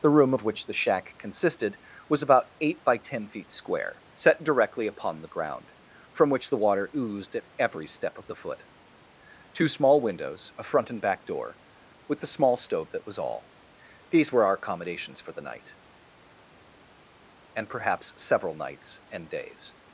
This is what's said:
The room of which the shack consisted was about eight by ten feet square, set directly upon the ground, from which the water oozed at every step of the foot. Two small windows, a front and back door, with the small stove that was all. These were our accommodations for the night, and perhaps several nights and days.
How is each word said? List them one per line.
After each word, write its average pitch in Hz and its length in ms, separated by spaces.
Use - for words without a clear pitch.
The 156 80
room 143 240
of 113 120
which 104 220
the - 80
shack - 440
consisted 107 600
was 151 140
about 131 240
eight 151 240
by 123 120
ten 110 300
feet 101 240
square, - 500
set - 300
directly 120 440
upon 85 320
the 80 80
ground, 78 440
from 147 180
which 131 180
the 131 100
water 101 380
oozed 104 400
at 110 120
every 80 280
step - 320
of - 80
the 110 100
foot. - 300
Two 160 160
small 143 320
windows, 76 580
a 110 60
front 120 260
and 113 120
back 98 240
door, 64 340
with - 120
the 160 60
small 131 300
stove 82 340
that - 160
was 98 120
all. 62 340
These 160 220
were 117 140
our 98 80
accommodations 87 680
for - 140
the - 80
night, 62 340
and 110 140
perhaps 104 480
several 95 380
nights 71 460
and 85 180
days. - 460